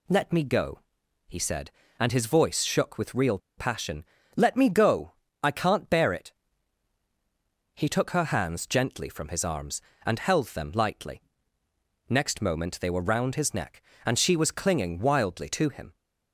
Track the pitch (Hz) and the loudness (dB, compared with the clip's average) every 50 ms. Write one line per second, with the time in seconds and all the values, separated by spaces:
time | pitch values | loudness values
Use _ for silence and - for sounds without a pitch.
0 | _ - 175 196 190 _ 170 170 147 123 123 107 80 67 - - _ _ _ _ | _ 2 0 0 2 _ 0 0 2 2 0 0 0 -2 -8 -14 _ _ _ _
1 | _ _ _ _ _ - - 85 - - 85 73 71 - _ _ _ _ _ _ | _ _ _ _ _ -12 -8 -6 -4 -4 -4 -6 -6 -10 _ _ _ _ _ _
2 | 117 120 117 131 113 110 - 165 143 87 - - - - - 156 135 - - - | 0 2 2 0 0 4 4 4 4 4 2 -4 -4 0 0 0 0 0 -4 -6
3 | 107 - - 120 135 127 101 92 _ _ _ _ - 127 113 - - - 78 76 | -6 -4 0 0 2 2 0 -2 _ _ _ _ -6 -6 -4 -4 -8 -8 -8 -10
4 | - _ _ _ _ _ _ - 214 214 - 254 269 247 170 202 220 180 113 82 | -12 _ _ _ _ _ _ 2 2 2 4 4 2 4 6 6 6 6 4 2
5 | 76 - _ _ _ _ _ _ - 147 139 - - 180 202 226 - _ 175 165 | -2 -10 _ _ _ _ _ _ -2 -2 -2 0 2 2 2 2 0 _ 2 2
6 | 156 113 87 80 _ - _ _ _ _ _ _ _ _ _ _ _ _ _ _ | 2 2 0 -2 _ -16 _ _ _ _ _ _ _ _ _ _ _ _ _ _
7 | _ _ _ _ _ _ _ _ _ _ _ _ _ _ _ - - 147 - 190 | _ _ _ _ _ _ _ _ _ _ _ _ _ _ _ -4 -4 0 0 0
8 | - - - 175 165 139 139 113 95 82 85 85 - _ - 127 127 135 - - | -2 0 0 -2 0 0 0 0 0 -2 -4 -6 -6 _ 0 0 0 0 -4 -8
9 | 78 - - - 78 76 87 85 92 87 78 73 71 73 - - _ _ _ _ | -10 -10 -8 -10 -10 -6 -6 -4 -4 -4 -4 -6 -8 -8 -10 -10 _ _ _ _
10 | - 104 113 - - - 190 165 120 - - 85 76 73 85 113 110 101 - _ | -4 -4 -4 -2 0 2 2 2 0 -2 -6 -8 -8 -2 0 0 0 0 -2 _
11 | - 73 65 - _ _ _ _ _ _ _ _ _ _ _ _ _ _ _ _ | -14 -14 -14 -14 _ _ _ _ _ _ _ _ _ _ _ _ _ _ _ _
12 | _ _ 120 135 147 - - - 107 92 80 80 85 90 - - - 90 87 90 | _ _ 0 0 0 0 -4 -2 -2 -2 0 -2 -4 -6 -6 -4 -4 -2 -2 -2
13 | 87 90 110 117 123 131 131 151 147 - - 95 71 - - - _ _ - - | 0 0 0 0 0 -2 -2 -2 -4 -2 -4 -4 -8 -8 -14 -20 _ _ -20 -6
14 | - - 120 - - - 180 156 156 - - - - 196 185 143 95 87 85 87 | -2 -2 0 2 2 2 4 2 2 -2 -2 -2 0 0 2 2 0 -2 -4 -2
15 | 104 139 143 139 113 92 87 - 76 - - - 156 143 - - - - _ _ | 0 2 2 2 0 0 -4 -8 -8 -8 -2 -2 -2 -2 -2 -8 -18 -18 _ _
16 | _ _ _ _ _ _ | _ _ _ _ _ _